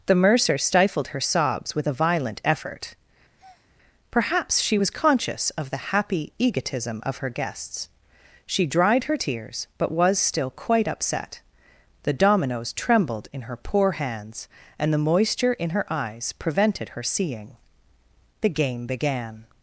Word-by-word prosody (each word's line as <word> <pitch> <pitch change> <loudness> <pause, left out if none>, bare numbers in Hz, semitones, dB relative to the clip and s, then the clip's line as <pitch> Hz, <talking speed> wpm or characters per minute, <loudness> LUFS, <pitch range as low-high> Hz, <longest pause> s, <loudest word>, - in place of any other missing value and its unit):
The 190 - +6
mercer 200 - +5
stifled 180 0 +3
her 140 -3 -6
sobs 150 -1 +1
with 150 - -2
a 150 - 0
violent 155 -5 0
effort. 155 +1 -2 1.2
Perhaps 330 +9 +2
she 215 - +3
was 200 -2 +2
conscious 295 -6 +2
of 150 -4 -7
the 135 -1 -6
happy 195 -6 -1
egotism 125 - -2
of 135 - -5
her 130 - -4
guests. 120 - -6 0.6
She 185 - +1
dried 180 - +3
her 305 0 0
tears, 120 - -4
but - - -1
was 180 +4 +3
still 130 - +2
quite 225 - 0
upset. - - -3 0.6
The - - 0
dominoes 135 - +2
trembled 165 - +1
in 135 -2 -9
her 120 0 -9
poor 195 - +1
hands, 115 -7 -7 0.3
and 150 +1 +1
the 150 - +2
moisture 210 +11 +2
in 170 -7 -4
her 205 +3 0
eyes 120 -6 -4
prevented 200 +6 0
her 120 - -10
seeing. 120 - -3 0.8
The 215 - +3
game 130 -7 -2
began. 120 -4 -4
155 Hz, 145 wpm, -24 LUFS, 130-200 Hz, 1.2 s, The